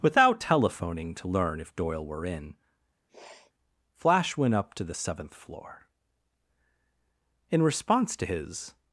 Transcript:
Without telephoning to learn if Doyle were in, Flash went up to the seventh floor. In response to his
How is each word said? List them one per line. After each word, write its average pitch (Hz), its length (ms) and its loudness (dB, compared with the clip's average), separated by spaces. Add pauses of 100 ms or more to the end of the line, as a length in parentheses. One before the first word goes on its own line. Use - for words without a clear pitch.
Without 254 400 6
telephoning 85 760 0
to - 120 -10
learn 87 320 0
if - 160 -14
Doyle 80 300 -4
were 78 200 -8
in, 76 300 -8 (1400)
Flash 175 420 2
went 127 180 2
up 101 200 -2
to 98 100 -6
the 82 100 -8
seventh - 400 -8
floor. - 560 -18 (1600)
In 165 140 2
response 220 540 0
to - 80 -4
his 85 520 -8 (180)